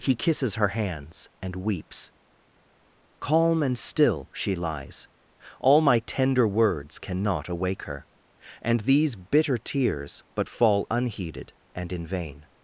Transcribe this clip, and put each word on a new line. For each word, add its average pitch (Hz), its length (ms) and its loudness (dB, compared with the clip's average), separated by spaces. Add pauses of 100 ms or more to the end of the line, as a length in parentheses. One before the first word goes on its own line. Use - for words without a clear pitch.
He 131 140 0
kisses 135 400 0
her 107 140 2
hands 85 600 -4 (140)
and 92 120 -6
weeps. 92 560 -2 (1080)
Calm 165 420 2
and 127 160 0
still 95 560 2
she - 220 -2
lies, 80 520 -4 (520)
all 143 200 6
my 139 200 4
tender 127 480 2
words 98 500 0
cannot 92 500 -2
awake 90 360 -2
her, 71 240 -8 (560)
and 117 160 2
these 135 360 2
bitter 131 420 0
tears 92 680 -2 (100)
but 101 160 -2
fall 104 420 2
unheeded 104 600 -4 (240)
and 90 160 -4
in 85 160 -4
vain. 78 400 -6 (160)